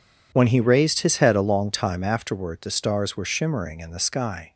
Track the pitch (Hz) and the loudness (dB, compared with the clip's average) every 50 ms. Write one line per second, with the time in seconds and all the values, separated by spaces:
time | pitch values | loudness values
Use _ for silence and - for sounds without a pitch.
0 | _ _ _ _ _ _ _ 131 123 117 127 127 107 120 123 139 156 160 - - | _ _ _ _ _ _ _ 4 4 4 4 4 6 6 6 6 4 2 0 -2
1 | - 170 - - 156 120 104 101 98 104 104 98 104 104 - - - 101 87 90 | -2 -2 2 4 4 6 6 4 2 2 2 0 0 -2 -4 -2 -2 -2 -2 -2
2 | 92 101 113 110 - - 113 95 95 85 82 - - 98 - - - 110 104 104 | -2 -2 -2 -4 -4 -8 -8 -6 -6 -8 -10 -10 -10 -8 -8 -4 -2 -2 -2 0
3 | 101 98 - - 110 - - - 156 160 156 113 87 78 78 82 85 80 85 87 | -2 -4 -6 -8 -8 -6 -4 -4 -2 -2 -2 -4 -6 -6 -8 -12 -14 -12 -8 -6
4 | - - - 139 123 113 92 82 82 - _ | -6 -4 -4 -4 -4 -4 -6 -10 -14 -16 _